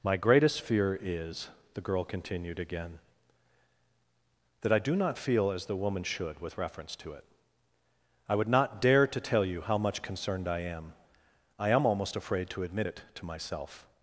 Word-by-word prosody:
"My 95 -1 +2
greatest 145 +9 +6
fear 100 -4 +1
is," 85 -3 -6 0.3
the - - -7
girl 95 -2 -1
continued 85 -2 -7
again, 85 -1 -7 1.6
"that 110 - +3
I 110 - +6
do 145 +9 0
not 190 -2 +1
feel 115 -7 +2
as 95 -1 -6
the 105 - -3
woman 95 -1 -2
should - - -4
with - - -10
reference - - -6
to - - -13
it. - - -17 1.0
I 105 - 0
would 105 +1 +2
not 130 +3 +3
dare 135 +2 +8
to 130 -2 -5
tell 110 -5 +2
you 90 -2 -5
how 105 +4 +1
much 105 -1 -1
concerned 95 -1 -5
I 85 0 -2
am; 85 -2 -8 0.7
I 105 0 0
am 130 +4 +5
almost 100 -4 +1
afraid 90 -1 -3
to 95 - -5
admit 95 +5 -3
it - - -8
to - - -11
myself. - - -9
100 Hz, 180 wpm, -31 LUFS, 90-110 Hz, 1.6 s, dare